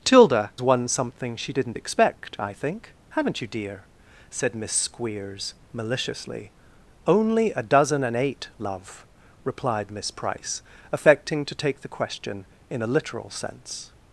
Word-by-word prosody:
''Tilda 235 - +9
Won 125 -1 +4
something 125 -2 -2
she 145 - -5
didn't 125 -5 -2
expect, - - +1
I 100 -1 -4
think, 145 - -7 0.2
haven't 315 -1 -1
you, 125 - -5
dear?' 100 -4 -8 0.4
said - - -1
Miss 110 -2 -7
Squeers, 100 -4 -2 0.2
maliciously. 120 +2 -5 0.5
'Only 220 0 +5
a 125 - -2
dozen 140 +5 +5
and 120 -2 0
eight, 130 +1 -1
love,' 95 -4 -9 0.4
replied 105 -1 -2
Miss 105 -3 -4
Price, - - -5 0.3
affecting 150 0 +5
to - - -6
take 140 -3 -2
the - - -12
question 100 -2 -6 0.2
in 125 - -5
a 110 - -2
literal 155 +3 -1
sense. - - -9
125 Hz, 140 wpm, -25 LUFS, 105-145 Hz, 0.5 s, Tilda